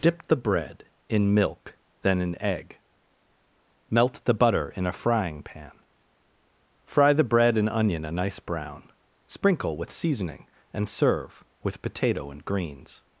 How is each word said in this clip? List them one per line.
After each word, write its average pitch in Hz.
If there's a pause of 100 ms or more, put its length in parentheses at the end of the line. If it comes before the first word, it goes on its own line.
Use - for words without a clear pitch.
Dip 170
the 165
bread 98 (240)
in 104
milk, - (240)
then 92
in 87
egg; 85 (1080)
melt 120
the 120
butter 104
in 92
a 90
frying 90
pan, 76 (1080)
fry 143
the 147
bread 117
and 107
onion 104
a 78
nice 92
brown, 73 (360)
sprinkle 117
with 82
seasoning 104 (260)
and 104
serve 90 (180)
with -
potato 92
and 71
greens. 82 (160)